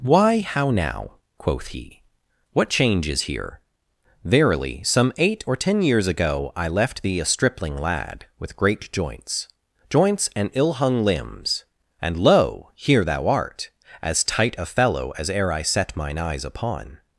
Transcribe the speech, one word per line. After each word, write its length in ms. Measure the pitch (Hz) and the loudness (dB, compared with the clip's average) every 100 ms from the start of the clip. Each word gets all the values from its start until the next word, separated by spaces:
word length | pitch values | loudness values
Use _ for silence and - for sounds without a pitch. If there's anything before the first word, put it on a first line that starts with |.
"Why, 380 | 123 175 214 226 | 6 6 6 2
how 300 | 196 143 139 | 0 -2 2
now," 480 | 107 76 52 50 _ _ _ | 2 0 -4 -10 _ _ _
quoth 300 | - 65 - | -2 -2 -6
he, 340 | 64 - - _ _ _ _ _ | -12 -14 -20 _ _ _ _ _
"what 180 | - 214 | -2 0
change 360 | - 127 95 76 | 2 2 2 0
is 220 | 67 - | -4 -4
here? 320 | 62 50 - _ _ _ _ _ _ | -6 -8 -14 _ _ _ _ _ _
Verily, 600 | 82 127 147 78 67 60 | 2 4 4 2 -2 -6
some 300 | - 127 127 - | 0 2 2 2
eight 260 | 175 220 - | -2 -2 -6
or 120 | 131 | -2
ten 240 | 185 208 | 0 2
years 260 | 175 113 92 | 4 2 2
ago 460 | 82 82 71 69 - | 0 0 0 -4 -4
I 140 | 85 | -2
left 320 | 90 117 - | 0 0 -2
thee 180 | 98 90 | -4 -2
a 60 | 80 | -2
stripling 500 | - 127 - 80 71 | 0 0 0 -6 -4
lad, 480 | 80 80 50 - - _ | -4 -4 -6 -12 -20 _
with 180 | - - | -14 0
great 340 | 98 107 - | 0 0 -6
joints 560 | - 78 52 - - - _ _ _ _ | -6 -6 -8 -10 -10 -10 _ _ _ _
joints 400 | 139 196 202 - | 2 2 0 -4
and 180 | 107 101 | -2 -2
ill 180 | 131 156 | 0 0
hung 320 | 127 135 127 | 0 0 2
limbs, 640 | 104 80 57 50 - - _ _ _ _ | 2 0 -4 -10 -6 -6 _ _ _ _
and 160 | 85 85 | -4 2
lo! 560 | 117 190 76 50 - _ | 6 6 4 -4 -18 _
here 280 | - 131 | 2 4
thou 240 | 82 69 80 | 4 0 0
art, 440 | 131 - - - _ _ - | 0 -2 -10 -16 _ _ -8
as 220 | 80 82 | -4 -2
tight 320 | - - 117 - | 0 0 0 -2
a 60 | |
fellow 460 | 87 - 123 73 65 73 | -4 2 2 2 -4 -6
as 120 | 80 | -4
e'er 220 | 98 95 | 0 0
I 120 | 78 | 0
set 340 | 78 104 92 80 | -2 -2 -2 -4
mine 200 | 73 76 | -4 -4
eyes 280 | 85 71 65 | -4 -4 -8
upon. 540 | - 113 73 55 73 _ | -6 -6 -6 -10 -18 _